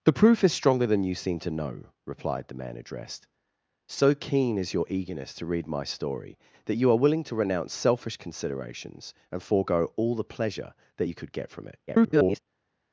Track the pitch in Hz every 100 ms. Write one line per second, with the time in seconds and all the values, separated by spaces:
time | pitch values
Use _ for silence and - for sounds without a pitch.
0 | - 139 220 233 185 - 143 131 120 104
1 | 92 90 92 85 87 80 73 53 - _
2 | - 69 78 65 64 64 64 58 58 62
3 | 57 - _ _ _ _ _ _ _ -
4 | 139 143 - 139 127 104 90 92 82 95
5 | 90 80 67 - 85 85 80 73 71 -
6 | 73 65 50 - _ _ - 110 127 113
7 | 147 156 151 110 101 90 65 - 127 120
8 | 113 - 85 - 80 67 60 60 - -
9 | - _ _ 92 - 98 95 87 82 -
10 | 113 117 107 - 110 87 50 _ _ -
11 | 87 85 71 - - - 52 - - -
12 | 226 - 190 101 _ _ _ _ _